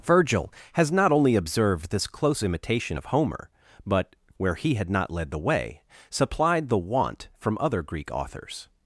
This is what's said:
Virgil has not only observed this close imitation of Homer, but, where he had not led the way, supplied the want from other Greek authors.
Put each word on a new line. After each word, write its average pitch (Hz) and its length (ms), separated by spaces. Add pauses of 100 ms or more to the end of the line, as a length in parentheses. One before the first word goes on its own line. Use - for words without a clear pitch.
Virgil 143 500 (200)
has 156 180
not 190 200
only 143 240
observed 92 540
this - 180
close - 360
imitation 92 540
of 71 120
Homer, - 440 (360)
but, 95 300 (220)
where 92 180
he 151 200
had 101 140
not 95 220
led 82 200
the 80 80
way, 82 420 (280)
supplied 156 600
the 117 80
want 92 600
from 107 220
other 120 220
Greek 78 300
authors. - 580 (160)